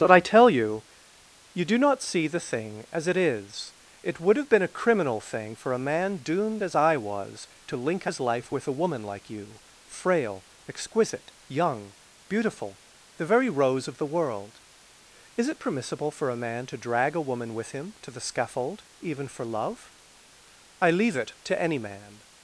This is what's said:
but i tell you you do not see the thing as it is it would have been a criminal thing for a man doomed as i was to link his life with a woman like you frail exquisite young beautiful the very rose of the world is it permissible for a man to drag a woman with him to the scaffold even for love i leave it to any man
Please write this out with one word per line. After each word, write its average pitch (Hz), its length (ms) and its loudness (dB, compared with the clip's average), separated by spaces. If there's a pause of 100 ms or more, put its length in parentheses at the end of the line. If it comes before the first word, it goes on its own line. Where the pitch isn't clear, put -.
but 185 80 4
i 180 100 12
tell 226 300 8
you 110 320 2 (720)
you 175 100 -2
do 190 140 2
not 269 240 4
see 165 260 -2
the 165 120 -2
thing 110 520 -8
as 160 160 -4
it 180 80 0
is 117 600 -2 (260)
it - 180 -6
would 185 160 4
have 285 140 -2
been 202 140 6
a - 140 -4
criminal 156 440 2
thing 110 340 -8
for 131 180 -4
a 127 120 -4
man 180 320 -2
doomed 202 460 -2
as 180 120 -4
i 156 220 4
was 104 520 -6 (200)
to - 80 -6
link 156 280 -2
his 175 140 -4
life 120 320 0
with 139 160 -4
a 143 60 -2
woman 139 320 -2
like 101 260 -10
you 107 300 -12 (240)
frail 123 640 -2 (240)
exquisite - 640 -2 (160)
young 131 460 -2 (340)
beautiful 190 500 -4 (380)
the 165 80 -4
very 233 240 4
rose 135 400 2
of 139 80 -16
the 156 80 -2
world 127 560 -4 (720)
is 240 140 0
it - 100 -8
permissible 147 520 -4
for 139 180 -2
a 120 120 -4
man 120 260 -6
to 131 100 -10
drag 120 360 0
a 165 80 -2
woman 120 320 -4
with 110 180 -6
him 165 280 -10
to - 100 -16
the 120 120 -12
scaffold 131 640 -4 (180)
even 139 260 -6
for - 160 -10
love 117 480 -6 (880)
i 170 120 6
leave 185 260 2
it 113 160 -6 (100)
to - 180 -2
any 160 160 0
man 104 460 -12 (200)